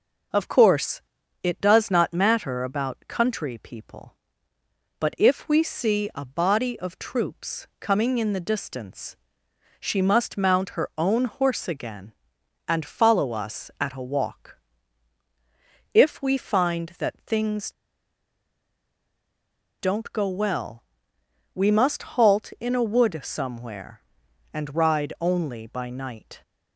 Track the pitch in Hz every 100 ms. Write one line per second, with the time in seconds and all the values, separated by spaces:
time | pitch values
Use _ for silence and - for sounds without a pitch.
0 | _ _ _ 208 - - 220 143 - -
1 | _ _ _ _ 175 175 202 220 - 180
2 | 165 170 202 226 - 123 127 143 135 -
3 | - - 240 - 143 117 - 113 - -
4 | - _ _ _ _ _ _ _ _ _
5 | 151 - 220 - - 302 320 - 226 208
6 | 208 - 131 151 175 214 247 240 175 -
7 | - 254 151 - - - - _ - 196
8 | 240 247 220 196 170 214 - 127 101 -
9 | - - _ _ _ _ _ _ - 196
10 | 190 214 - - 190 185 190 - 156 -
11 | 175 233 254 - 269 - - 147 117 104
12 | 101 _ _ _ _ _ - 165 - -
13 | 226 214 135 110 104 - - _ 139 135
14 | 127 139 104 - - - _ _ _ _
15 | _ _ _ _ _ _ _ _ _ 214
16 | 302 - 269 269 - 196 175 170 165 -
17 | 139 _ _ 220 214 214 - _ _ _
18 | _ _ _ _ _ _ _ _ _ _
19 | _ _ _ _ _ _ _ _ 185 208
20 | 220 220 202 185 208 151 98 117 _ _
21 | _ _ _ _ _ - 202 208 269 -
22 | - - 220 202 - - 240 247 220 233
23 | 226 165 - - 131 117 120 101 - 110
24 | _ _ _ _ _ 151 143 147 160 156
25 | 143 - 170 180 156 117 113 127 123 123
26 | 131 113 _ - _ _ _